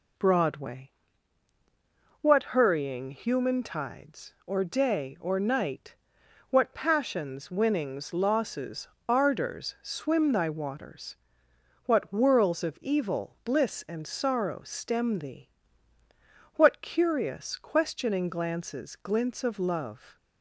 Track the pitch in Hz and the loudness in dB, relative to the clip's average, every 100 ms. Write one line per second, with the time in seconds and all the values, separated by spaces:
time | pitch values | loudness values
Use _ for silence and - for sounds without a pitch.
0 | _ _ 190 180 160 143 135 127 131 _ | _ _ 4 4 2 0 -10 -10 -16 _
1 | _ _ _ _ _ _ _ _ _ _ | _ _ _ _ _ _ _ _ _ _
2 | _ _ 302 285 - 247 226 160 139 127 | _ _ 6 6 6 4 6 4 0 -4
3 | 135 139 233 254 254 254 240 160 147 - | -6 -6 -2 0 2 -2 -4 -6 -6 -8
4 | - - - _ - 190 180 262 269 180 | -18 -20 -20 _ -4 -2 0 0 0 0
5 | 135 156 180 190 202 262 165 131 - _ | -4 -8 -2 0 0 0 -2 -6 -14 _
6 | _ _ _ _ _ 262 - - 302 302 | _ _ _ _ _ 2 2 -2 0 0
7 | 254 185 143 135 - 180 226 196 143 135 | 0 -6 -6 -8 -6 0 2 2 -2 -6
8 | - 170 196 220 220 - 127 - - _ | -6 -2 2 0 -2 -8 -8 -10 -16 _
9 | - 247 285 226 143 - - - - - | 0 2 2 2 -4 -4 -12 -12 -12 -6
10 | - 320 302 220 165 156 147 139 - - | 0 2 4 2 0 -2 -6 -8 -14 -14
11 | - - _ _ _ _ _ _ - 226 | -16 -16 _ _ _ _ _ _ 2 2
12 | - 202 262 262 190 170 170 - - 294 | 2 2 4 6 4 2 -4 -4 -2 -2
13 | 208 131 98 _ - 277 262 - - 165 | 0 -2 -4 _ -2 0 0 -2 -10 -10
14 | 156 - 269 254 190 - - - - 233 | -8 -4 -2 0 -2 -4 -10 -14 -4 -2
15 | 240 202 143 135 131 _ _ _ _ _ | 0 -2 -6 -12 -20 _ _ _ _ _
16 | _ _ _ - - - 311 - - - | _ _ _ -20 -16 6 6 6 -6 0
17 | 339 302 160 - - - - 302 311 - | 0 0 -2 -6 -12 -12 0 0 0 -2
18 | 233 190 180 170 170 170 - 139 - - | -2 0 -2 -2 -4 -4 -6 -10 -12 -14
19 | - 214 247 - 247 208 180 170 123 107 | -4 -2 -2 -4 -6 -2 -2 -2 -4 -10
20 | - _ _ _ | -18 _ _ _